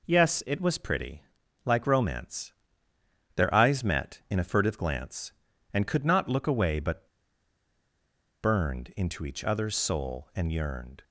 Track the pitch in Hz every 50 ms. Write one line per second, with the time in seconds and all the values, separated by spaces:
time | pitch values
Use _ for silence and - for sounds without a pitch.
0 | - - 170 175 170 160 - - - - 147 - 180 180 - - - - 78 65
1 | 64 64 69 71 _ _ _ _ _ _ _ _ _ 123 117 120 117 139 135 131
2 | 120 82 62 60 - - - - - - _ _ _ _ _ _ _ _ _ _
3 | _ _ _ _ _ _ _ - 92 - - 107 117 131 143 131 - 101 78 67
4 | - - - - _ _ 98 92 87 - - 104 98 107 98 - 95 80 71 62
5 | 65 - - - - - _ _ _ _ _ _ _ _ - 101 101 - - 147
6 | 135 156 180 190 - 151 127 139 - 160 139 117 98 80 76 76 71 80 80 -
7 | _ _ _ _ _ _ _ _ _ _ _ _ _ _ _ _ _ _ _ _
8 | _ _ _ _ _ _ _ _ - 110 110 98 82 71 65 62 64 - - -
9 | 92 85 - - 80 69 67 - - 107 107 104 110 107 104 - - - 90 76
10 | 69 65 64 65 - _ _ 101 87 80 80 80 78 73 65 64 62 62 67 -
11 | - _